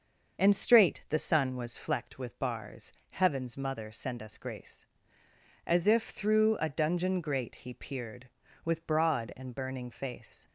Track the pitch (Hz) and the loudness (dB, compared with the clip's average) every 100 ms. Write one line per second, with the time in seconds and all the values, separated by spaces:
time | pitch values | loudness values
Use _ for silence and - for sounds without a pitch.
0 | _ _ _ - 202 196 - 233 190 - | _ _ _ 2 4 4 6 6 6 0
1 | - 156 - 160 131 127 120 - - 131 | -4 -2 2 2 2 -4 -6 -6 -2 -4
2 | - - 123 _ 131 113 107 113 - - | -4 -8 -8 _ -4 -4 -8 -10 -12 -14
3 | _ - 180 139 123 135 135 123 107 - | _ 0 0 2 -4 -4 -4 -4 -8 -4
4 | 131 120 107 - 127 107 - - - _ | -4 -4 -8 -8 -6 -8 -12 -16 -18 _
5 | _ _ _ _ _ _ - 175 175 226 | _ _ _ _ _ _ 0 2 6 4
6 | - - 208 214 214 214 156 - 156 175 | 2 -4 2 4 4 2 -2 2 2 2
7 | 180 185 156 135 120 - 127 120 - 131 | 0 0 0 -2 -4 -8 -12 -10 -8 -6
8 | 117 110 - _ _ - - 160 - 156 | -6 -10 -16 _ _ -8 -2 -2 0 2
9 | 165 131 117 - 131 123 131 131 123 - | 4 2 -2 -6 -8 -6 -4 -4 -6 -6
10 | 135 120 113 - - | -6 -6 -12 -14 -14